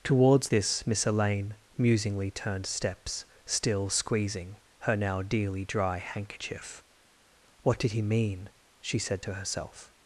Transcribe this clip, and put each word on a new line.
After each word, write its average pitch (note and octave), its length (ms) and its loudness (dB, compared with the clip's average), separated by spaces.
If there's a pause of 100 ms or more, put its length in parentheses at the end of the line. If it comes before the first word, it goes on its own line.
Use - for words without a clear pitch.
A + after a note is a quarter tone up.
Towards C3+ 460 6
this - 400 2
Miss A2+ 180 0
Elaine G#2 500 0 (220)
musingly G#2 540 2
turned F#2+ 360 -6
steps, - 580 -6 (200)
still G2 440 0
squeezing G#2 680 -2 (220)
her A2+ 160 0
now G2 280 0
dearly G2 420 -2
dry F#2+ 320 0
handkerchief. - 880 -10 (800)
"What B2+ 160 2
did B2 120 2
he A2 100 -2
mean?" G#2 480 0 (300)
she - 200 -4
said G2 240 -4
to G2 120 -6
herself. - 560 -8 (160)